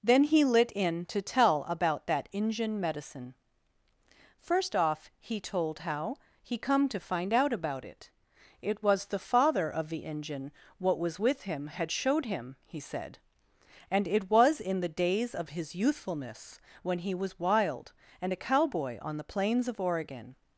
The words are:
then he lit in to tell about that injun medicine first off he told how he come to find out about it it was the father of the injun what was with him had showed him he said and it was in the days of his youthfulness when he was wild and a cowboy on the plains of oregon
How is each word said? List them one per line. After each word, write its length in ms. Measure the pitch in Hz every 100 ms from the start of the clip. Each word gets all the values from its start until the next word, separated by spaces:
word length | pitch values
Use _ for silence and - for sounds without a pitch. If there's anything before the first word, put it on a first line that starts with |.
then 200 | 208 262
he 180 | 294 311
lit 280 | 277 233 240
in 320 | 202 180 165
to 160 | 175 208
tell 420 | - - 226 151 -
about 400 | 170 170 147 -
that 200 | 151 -
injun 480 | 196 214 220 220 214
medicine 560 | 175 147 - 139 123 - _ _ _ _ _ _ _ _ - _
first 360 | - 359 359
off 360 | 196 160 156 - _
he 200 | - 220
told 400 | - 185 160 156
how 360 | 165 147 170 285 _ _
he 160 | - 220
come 320 | - 277 277
to 100 | 196
find 340 | - 175 185
out 200 | 226 285
about 320 | 214 156 135
it 240 | 107 - - _ _ _ - _
it 200 | 196 214
was 240 | 208 196
the 140 | - 196
father 500 | - 247 294 254 156
of 200 | - 156
the 140 | 160
injun 480 | 156 151 151 139 139 - - _
what 200 | 185 151
was 200 | 170 160
with 240 | 226 285
him 240 | 196 143 147
had 240 | 160 160
showed 340 | - 262 302
him 300 | 254 147 123 135
he 140 | _ 156
said 400 | - 135 76 - _ _ _ _ _ - -
and 160 | 196 185
it 220 | 208 185
was 300 | 214 247 311
in 200 | 185 190
the 100 | 175
days 460 | 156 175 202 240
of 140 | - 160
his 260 | 160 160
youthfulness 840 | 170 240 - - 156 123 110 - - - -
when 180 | 180 175
he 140 | 185
was 260 | 180 190 -
wild 520 | 175 220 185 131 - _ - -
and 120 | 185
a 60 | 185
cowboy 640 | - 269 311 180 135 117
on 160 | 156 151
the 120 | -
plains 380 | 208 202 240 247
of 140 | 214
oregon 540 | 185 170 151 127 113 135 _